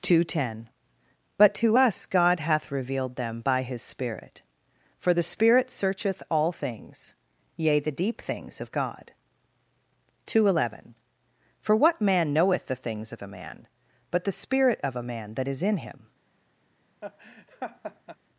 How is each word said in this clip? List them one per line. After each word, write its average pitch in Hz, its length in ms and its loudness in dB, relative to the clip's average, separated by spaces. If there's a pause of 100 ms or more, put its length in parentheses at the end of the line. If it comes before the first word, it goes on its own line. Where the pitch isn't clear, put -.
Two 170 220 4
ten. 117 440 -2 (680)
But 208 180 8
to 226 220 4
us 247 300 2
God 175 340 2
hath 156 320 -2
revealed 131 460 -4
them 117 240 -4
by 131 220 2
his 120 200 -6
Spirit. - 600 -6 (540)
For 180 160 2
the 170 100 2
Spirit 233 460 2
searcheth - 640 -2
all 160 220 0
things, 117 640 -10 (420)
yea, 151 240 2
the 151 100 -2
deep 185 300 -4
things 123 400 -8
of 120 100 -8
God. - 400 -6 (1120)
Two 220 220 2
eleven. 131 480 -2 (640)
For 214 140 2
what 294 260 2
man 180 320 2
knoweth 160 340 2
the 127 100 -4
things 110 340 -6
of 117 100 -10
a 101 60 -8
man, 85 400 -14 (460)
but 180 100 0
the 196 80 0
spirit 262 520 0
of 131 120 -4
a 123 80 -4
man 113 320 -8
that 131 140 -2
is 135 140 -4
in 202 160 0
him? 113 300 -12 (2250)